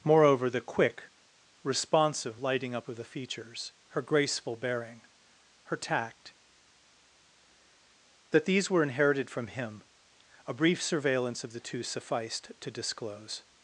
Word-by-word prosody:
Moreover, 145 -5 +8
the 125 0 -2
quick, - - +1 0.6
responsive 135 -3 +2
lighting 130 -2 -1
up 120 +1 -6
of 125 - -8
the 115 - -9
features, 115 -2 -8
her - - -3
graceful 145 -5 +1
bearing, 115 -1 -4 0.6
her - - -3
tact, - - -4 2.0
that 155 -1 +5
these 190 0 +4
were 175 -4 +5
inherited 145 -1 +3
from 125 -3 -6
him 110 -3 -8 0.6
a - - -5
brief 165 +3 +4
surveillance 130 -7 +1
of 125 - -10
the 120 - -10
two 120 -1 -7
sufficed 115 -1 -4
to - - -8
disclose. 105 +1 -6
130 Hz, 130 wpm, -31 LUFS, 115-145 Hz, 2.0 s, Moreover